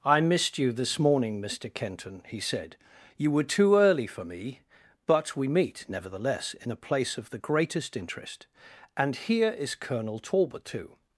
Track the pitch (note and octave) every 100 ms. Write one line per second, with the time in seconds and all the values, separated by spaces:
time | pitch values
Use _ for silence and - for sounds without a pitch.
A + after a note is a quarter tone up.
0 | C#3+ D3 E3 E3+ - - C3 A#2 A#2+ -
1 | D3 C#3+ A2+ G#2+ G2+ - G#2+ - G#2+ F#2
2 | G2 F#2+ - A2 - A2+ D#2+ - _ -
3 | - - D3 D3 D3 - G3+ G3+ G3+ D#3+
4 | A2 - F2 F2 A#2 C3 _ _ _ _
5 | - D#3 D#3 - C3+ E3 D#3 - - F#2+
6 | F#2 F#2+ B2 A#2 - - A#2+ A2 - C#3
7 | B2+ - A2+ A#2 - D3+ E3 E3 - A#2+
8 | E2+ - - - - _ - - - -
9 | C#3 C3 - A3+ A3 - D3+ - - A#2+
10 | A2 A2 - F#3+ E3 - - G#2+ - -
11 | _